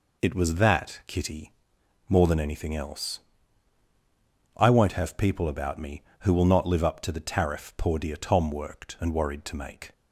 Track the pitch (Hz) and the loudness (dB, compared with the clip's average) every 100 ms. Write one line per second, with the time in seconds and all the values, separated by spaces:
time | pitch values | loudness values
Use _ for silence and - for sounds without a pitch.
0 | _ _ 92 90 85 82 107 85 - - | _ _ -2 0 0 4 4 4 -2 -18
1 | - - - 78 85 _ _ _ _ _ | -10 -8 -8 -12 -16 _ _ _ _ _
2 | _ 92 85 80 76 76 80 78 71 73 | _ 4 4 2 -2 -6 -8 -8 -8 -10
3 | - - _ _ _ _ _ _ _ _ | -10 -12 _ _ _ _ _ _ _ _
4 | _ _ _ _ _ - 110 120 98 - | _ _ _ _ _ 2 6 6 4 2
5 | 82 - 98 - 82 71 69 73 76 71 | -6 0 -2 0 -4 -4 -8 -8 -10 -12
6 | _ _ 104 87 90 92 87 87 82 - | _ _ 0 4 6 4 4 0 0 -2
7 | - 80 - - 78 73 - - - 80 | -10 -8 -6 -4 -4 -6 -12 -4 -2 -2
8 | 80 76 - 95 78 73 73 - - - | -6 -8 0 0 2 -6 -10 -14 -20 -6
9 | 85 80 76 73 - 73 67 - - _ | -4 -2 -4 -6 -10 -12 -12 -16 -20 _
10 | _ | _